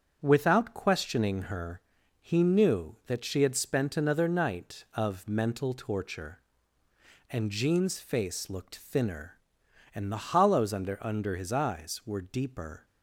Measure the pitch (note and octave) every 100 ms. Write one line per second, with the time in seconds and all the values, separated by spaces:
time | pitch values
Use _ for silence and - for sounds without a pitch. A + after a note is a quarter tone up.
0 | _ _ D3 C#3+ E3+ F#3+ A#3 - - F#3
1 | - B2+ G#2 F#2+ F2+ F#2 E2+ F2 _ _
2 | _ _ - E3+ F3 F#3+ G#3 G2+ D#2 -
3 | - A#2+ - D3 C#3 B2+ - C3+ C#3 -
4 | D3 D3 E3+ F3 D3+ F2+ - - - -
5 | A2 F#2+ - G#2+ A2+ A#2 C3 B2+ - G2
6 | F2+ - D#2 - _ _ _ _ _ _
7 | - - _ B2+ G#2+ G#2 C3+ F3 F#3+ -
8 | - C3 F#2 - - F#2 - - - C#3
9 | A2+ D#2 D#2 _ _ _ _ _ - -
10 | G2+ G2 - E3+ G3+ E3 G#2 G2+ F#2+ G2
11 | A2+ G#2+ G#2 F#2 F2+ B2+ D3 E2 D#2+ -
12 | - G2+ F#2 B2 C3 C3 D#2+ D2+ _ _